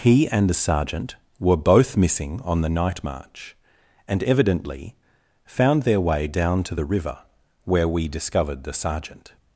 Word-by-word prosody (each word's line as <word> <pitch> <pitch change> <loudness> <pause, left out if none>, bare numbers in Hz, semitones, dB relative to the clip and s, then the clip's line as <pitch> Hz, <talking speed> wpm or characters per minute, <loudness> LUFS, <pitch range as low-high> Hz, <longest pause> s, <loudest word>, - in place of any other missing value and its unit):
He 130 +6 +6
and 100 -3 +2
the 90 - +1
sergeant 75 -5 -2 0.2
were 90 -4 +2
both 135 +1 +6
missing 85 -5 0
on 85 -1 -1
the 80 - -2
night 85 +2 -2
march, 70 -3 -12 0.5
and 95 -1 -2
evidently 95 - 0 0.5
found 140 +3 +2
their 110 -5 +2
way 80 -4 -1
down 85 +4 0
to 85 - -7
the 80 -3 -3
river 100 +1 -4 0.5
where 85 -2 +1
we 80 -1 -2
discovered 70 -2 -3
the - - -9
sergeant. - - -7
85 Hz, 155 wpm, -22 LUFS, 80-100 Hz, 0.5 s, He